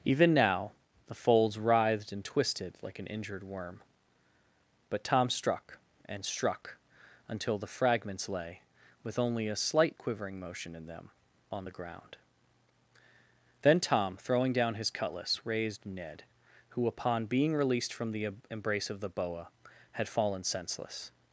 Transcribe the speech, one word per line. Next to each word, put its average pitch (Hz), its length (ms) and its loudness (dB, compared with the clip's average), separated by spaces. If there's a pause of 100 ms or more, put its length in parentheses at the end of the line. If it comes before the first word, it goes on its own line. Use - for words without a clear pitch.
Even 160 300 6
now, 101 380 4 (360)
the 117 80 -10
folds 110 440 6
writhed 110 520 4
and 101 120 -8
twisted - 580 -2
like 101 160 -10
an 95 80 -10
injured 101 380 -8
worm; 92 380 -10 (1080)
but 107 140 -4
Tom 127 260 4
struck, - 480 -4 (300)
and 98 180 -10
struck, - 520 -4 (520)
until 107 300 -2
the 98 80 -8
fragments 113 600 0
lay, 87 340 -8 (420)
with 117 160 -4
only 117 280 0
a 107 80 -2
slight - 440 2
quivering 98 400 -6
motion 87 360 -10
in 80 120 -12
them, 82 220 -14 (420)
on 95 160 -8
the 90 80 -10
ground. 85 420 -14 (1500)
Then 160 180 8
Tom, 98 360 2
throwing 127 360 0
down 117 220 2
his 107 140 -4
cutlass, 87 560 -6
raised 110 400 -2
Ned; 87 380 -10 (540)
who, 120 100 0
upon 113 400 -2
being 147 300 2
released 127 360 0
from 113 200 -4
the 107 160 -2 (240)
embrace 104 380 -2
of 98 100 -6
the 104 80 -6
boa, 87 400 -4 (460)
had 110 120 -2
fallen 101 380 0
senseless. - 680 -8 (220)